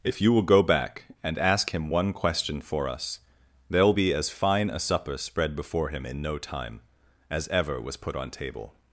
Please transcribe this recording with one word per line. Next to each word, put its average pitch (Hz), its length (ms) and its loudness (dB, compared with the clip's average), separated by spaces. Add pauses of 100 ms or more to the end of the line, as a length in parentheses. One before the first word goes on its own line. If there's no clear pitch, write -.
If - 160 -2
you 110 140 6
will 113 80 6
go 98 220 8
back 78 420 0 (180)
and 80 140 -2
ask 95 340 2
him 80 200 -4
one 90 240 2
question 82 480 -2
for 73 260 -4
us, - 320 -8 (500)
there'll 95 240 6
be 95 220 2
as 76 160 -2
fine 101 400 0
a - 100 -6
supper 73 380 -2
spread 78 400 -4
before 78 320 -4
him 67 180 -8
in 65 160 -8
no 76 160 -4
time, 60 440 -10 (500)
as 78 180 -4
ever 76 320 0
was 64 160 -8
put - 200 -8
on 65 140 -6
table." 62 440 -12 (180)